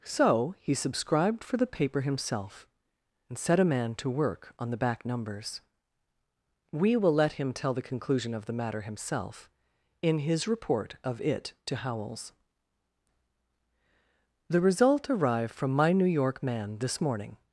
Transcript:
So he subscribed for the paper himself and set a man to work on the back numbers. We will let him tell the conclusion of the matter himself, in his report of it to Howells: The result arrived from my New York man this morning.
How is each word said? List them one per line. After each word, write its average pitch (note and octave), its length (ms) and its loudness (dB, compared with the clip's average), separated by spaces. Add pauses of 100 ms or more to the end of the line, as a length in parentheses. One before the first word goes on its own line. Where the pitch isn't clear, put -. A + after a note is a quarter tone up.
So D#3 560 2
he - 140 -2
subscribed E3 680 0
for - 140 -4
the B3 100 2
paper C#3 340 -2
himself B2+ 680 -4 (600)
and B2 100 -12
set F3 220 2
a F#3+ 60 8
man B2 300 2
to - 140 -4
work B2+ 480 -2
on A#2 140 -4
the A#2+ 60 -2
back A#2+ 280 0
numbers. A2 560 -6 (1080)
We G3 240 2
will G3 180 4
let D3+ 200 2
him C3+ 180 -4
tell C3+ 220 -4
the B2 80 -2
conclusion A#2+ 520 -2
of A2 120 -8
the A#2+ 80 -6
matter A2+ 280 -4
himself, G#2 680 -8 (520)
in D#3+ 180 2
his D#3+ 280 -2
report D#3+ 560 -2
of A#2+ 160 -4
it - 340 -2 (120)
to C3+ 120 -4
Howells: A2+ 540 -8 (2250)
The E3+ 140 2
result B3 480 4
arrived A#2+ 440 2
from C3+ 180 -2
my D3 200 4
New F#3 140 4
York C#3 360 2
man A2 360 -4
this B2 240 -4
morning. A2+ 360 -2 (160)